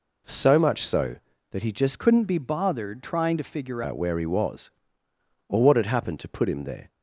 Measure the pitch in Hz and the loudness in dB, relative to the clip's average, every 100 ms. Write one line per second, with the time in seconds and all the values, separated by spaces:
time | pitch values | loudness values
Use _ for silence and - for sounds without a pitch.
0 | _ _ - - 139 151 160 110 - 85 | _ _ -10 0 4 6 4 0 0 0
1 | 64 62 _ _ _ 98 110 101 135 - | -2 -6 _ _ _ -4 -4 0 -2 2
2 | 233 233 196 175 127 151 190 135 101 113 | 4 4 2 -4 -2 -2 -2 -2 -6 -10
3 | - 170 165 165 143 156 127 120 117 60 | -6 -2 0 -2 -4 -8 -6 -6 -6 -2
4 | 87 85 82 95 87 - - _ _ _ | -2 0 0 0 -2 -4 -16 _ _ _
5 | _ _ _ _ _ 110 131 131 104 123 | _ _ _ _ _ 4 6 6 2 -2
6 | 101 78 - - 107 71 67 57 - _ | -2 -8 -10 -2 -2 -2 -6 -10 -14 _